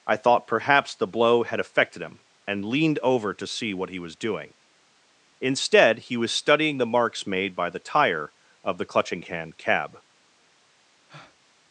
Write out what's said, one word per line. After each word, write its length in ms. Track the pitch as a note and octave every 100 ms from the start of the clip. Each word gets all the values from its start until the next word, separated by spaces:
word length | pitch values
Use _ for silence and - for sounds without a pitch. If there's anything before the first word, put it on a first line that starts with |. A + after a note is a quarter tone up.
| -
I 100 | A2
thought 300 | B2 A#2+ -
perhaps 480 | A2 B2+ C#3+ C3+
the 120 | - G#2
blow 360 | A2+ A#2 A#2+
had 160 | A2+ G#2+
affected 420 | F#2 - B2 F2
him 180 | E2 - _ _ -
and 180 | G2
leaned 340 | G2+ C3+ D#3+ D3
over 300 | B2+ B2+ G#2+
to 140 | F2+ G2
see 260 | - A#2
what 160 | F#2 F2+
he 100 | F#2
was 160 | E2+
doing. 380 | D#2 A2+ F#2 D2 _ _ _ _ _ _ _ _ _
Instead, 600 | C3 C3+ - G#3 C3+ A2+
he 180 | - A#2+
was 140 | A2+
studying 460 | - - D3+ D#3 C#3
the 80 |
marks 420 | A#2 A#2+ A#2 - -
made 280 | F#2 G2
by 140 | F2+ F2
the 100 | F2
tire 540 | - D3+ C3+ E2 D2 _ _ _
of 140 | G#2 F2+
the 80 |
Clutching 360 | G2 A2 - F2+
Hand 340 | - E2+ D#2+ -
cab. 440 | - F#2+ D2 - _ _ _ _ _ _ _ _ _ _ _ - - _ _ _ _